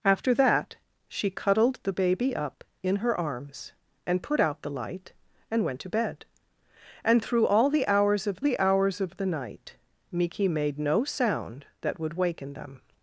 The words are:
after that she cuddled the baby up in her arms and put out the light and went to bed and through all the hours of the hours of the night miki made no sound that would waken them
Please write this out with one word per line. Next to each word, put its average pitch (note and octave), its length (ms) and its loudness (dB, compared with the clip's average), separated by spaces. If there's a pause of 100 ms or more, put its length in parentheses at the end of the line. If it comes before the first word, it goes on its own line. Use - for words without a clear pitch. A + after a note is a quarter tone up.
after G3 300 2
that G#3 440 2 (300)
she - 220 -4
cuddled A3 540 2
the G3 100 -4
baby F#3 420 0
up - 280 -6 (180)
in F#3 160 0
her A3+ 220 0
arms C#3+ 540 -8 (320)
and F#3 180 0
put D4 160 0
out D#3 220 0
the D3+ 100 -6
light C3 420 -8 (380)
and A3+ 120 0
went C3 180 -4
to F3 100 -12
bed G#3 360 -4 (800)
and A#3 180 4
through A#3 240 2
all A#3 240 4
the C#4+ 180 2
hours G3+ 380 2
of G3 160 -4
the C#4+ 200 0
hours F#3+ 400 2
of F#3 180 -4
the F#3+ 80 -2
night C3+ 500 -6 (340)
miki F3 380 0
made D3 300 0
no D3+ 260 2
sound C#3 600 -4 (160)
that D3 180 -4
would D#3 140 -4
waken E3 400 -2
them C#3 280 -12 (220)